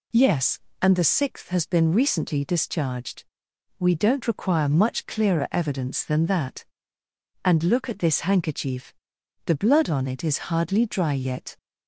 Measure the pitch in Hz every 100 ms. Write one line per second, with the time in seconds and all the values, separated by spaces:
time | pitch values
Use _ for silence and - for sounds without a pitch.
0 | _ 226 254 147 - - - _ 190 180
1 | 170 - 285 - - 180 - 170 160 185
2 | 277 - - 147 143 170 - - 139 123
3 | 120 - _ _ _ _ _ _ 180 175
4 | 208 269 240 - - 165 147 151 220 -
5 | - - 214 170 - 175 156 135 131 -
6 | - 151 165 185 131 - - _ _ _
7 | _ _ _ _ 190 160 170 247 - 202
8 | 165 - 175 196 160 - 135 127 - _
9 | _ _ _ _ - 151 220 294 233 143
10 | 131 127 165 - - 165 165 196 233 -
11 | 160 139 131 127 - - _ _